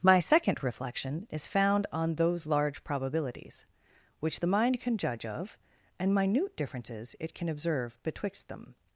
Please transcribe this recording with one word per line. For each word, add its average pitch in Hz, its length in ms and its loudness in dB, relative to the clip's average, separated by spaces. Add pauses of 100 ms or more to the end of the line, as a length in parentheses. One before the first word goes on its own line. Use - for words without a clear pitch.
My 185 160 8
second 208 440 4
reflection 131 640 -4
is - 160 0
found 202 460 2
on 165 240 0
those 165 320 0
large 147 360 0
probabilities, 135 800 -4 (540)
which 156 200 -2
the 170 80 0
mind 233 320 2
can 240 180 -2
judge 120 300 -4
of, 123 320 -8 (400)
and 190 120 2
minute 202 440 2
differences 120 640 -6
it - 160 -8
can 170 120 -4
observe 151 540 -2
betwixt - 480 -4
them. - 240 -14 (220)